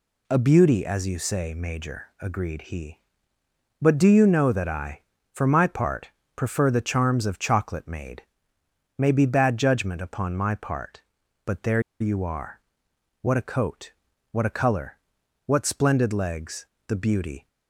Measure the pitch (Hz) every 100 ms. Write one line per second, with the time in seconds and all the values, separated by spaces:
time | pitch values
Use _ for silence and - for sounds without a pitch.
0 | _ _ _ 131 123 160 175 107 - 98
1 | 95 90 - 98 82 80 85 82 80 67
2 | - _ 98 90 87 78 - 92 76 -
3 | _ _ _ _ _ _ _ _ 151 147
4 | 190 208 208 165 139 95 82 78 73 76
5 | _ _ _ - 135 156 175 - 76 64
6 | - _ _ - 131 - 139 120 - 127
7 | 127 127 107 92 - 110 - 85 - 80
8 | 67 60 _ _ _ _ _ _ _ -
9 | 139 139 135 135 131 113 135 127 95 85
10 | 90 - 92 90 101 104 - 71 57 -
11 | _ _ _ _ - 98 113 113 - _
12 | 107 101 87 78 62 - _ _ _ _
13 | _ _ - 127 - - 95 - - _
14 | _ _ _ 113 113 - 127 95 67 _
15 | _ _ _ _ - 143 - - 143 139
16 | 120 104 90 82 80 - - _ - 104
17 | 107 104 87 69 _ _